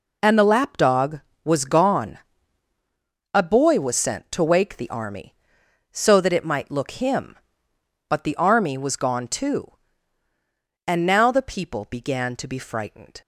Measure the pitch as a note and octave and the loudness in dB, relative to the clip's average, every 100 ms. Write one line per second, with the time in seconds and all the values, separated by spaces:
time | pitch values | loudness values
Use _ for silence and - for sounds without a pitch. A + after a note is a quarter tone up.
0 | _ _ G#3+ A3 G3+ A3 C#4 - C#3 B2+ | _ _ 2 4 4 4 0 2 2 2
1 | C#3 D#3 _ _ D3+ D#3+ C3+ D#3+ F#3+ F3 | 0 -6 _ _ 0 0 2 2 4 2
2 | G#2+ - _ _ _ _ _ _ _ _ | -4 -12 _ _ _ _ _ _ _ _
3 | _ _ _ G3+ E3 A3+ D#4+ C4 C3 - | _ _ _ -2 2 4 4 4 0 -2
4 | - G#2 _ - D3+ F3 F#3+ - B2 A#2 | -2 -4 _ -2 2 2 0 -6 -10 -8
5 | A2 G2 - _ _ _ _ _ _ - | -10 -12 -16 _ _ _ _ _ _ -2
6 | - G3 F3+ F3 D#3+ C#3+ - C#3+ C3 - | 4 4 4 -2 -2 -6 -4 -6 -6 -6
7 | B3+ A3+ C2+ - _ _ _ _ _ _ | -4 -4 -6 -20 _ _ _ _ _ _
8 | _ D3+ D#3 D3 F3 A#3 F3+ C3+ C#3 - | _ -4 -4 -2 2 2 0 -4 -6 -4
9 | C3 B2 B2 - C#4+ A3+ - _ _ _ | -4 -4 -6 -6 -4 -4 -8 _ _ _
10 | _ _ _ _ _ _ _ _ - F3 | _ _ _ _ _ _ _ _ -4 -2
11 | F3 G3 A#3 C4 - - E3+ A2 G#2 B2 | 2 4 4 2 -4 -12 -8 -10 -10 -10
12 | C3 C3 B2 B2 C3 C3 - A2+ G#2 - | -6 -4 -6 -8 -10 -12 -8 -8 -8 -14
13 | F2+ - | -20 -20